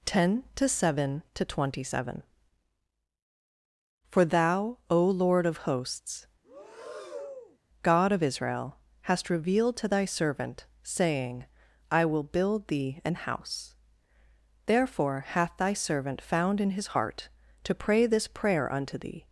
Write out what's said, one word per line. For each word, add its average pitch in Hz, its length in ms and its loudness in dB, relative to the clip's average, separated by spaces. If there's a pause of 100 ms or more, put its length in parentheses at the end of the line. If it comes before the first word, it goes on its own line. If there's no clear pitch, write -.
Ten 196 380 2 (120)
to 269 120 2
seven 147 560 0 (120)
to - 100 -2
twenty 139 440 -2
seven 127 360 -6 (1900)
For 180 140 4
thou, 180 540 2 (120)
O 175 160 6
LORD 180 400 4
of 165 120 0
hosts, - 680 -6 (1600)
God 185 300 4
of 180 100 2
Israel, 123 540 -4 (260)
hast - 280 -2
revealed 190 460 0
to 214 120 -4
thy 196 160 0
servant, 135 600 -4 (160)
saying, 131 640 -2 (440)
I 165 140 4
will 156 180 0
build 196 440 0
thee 139 380 -4
an 165 100 0
house: - 600 -10 (920)
therefore 165 640 2
hath 175 280 0
thy 190 160 2
servant 139 480 -2
found 185 400 0
in 196 100 2
his 190 280 -4
heart - 320 -2 (360)
to 180 100 -2
pray 220 320 4
this 220 200 2
prayer 170 460 0
unto 139 260 -4
thee. - 340 -10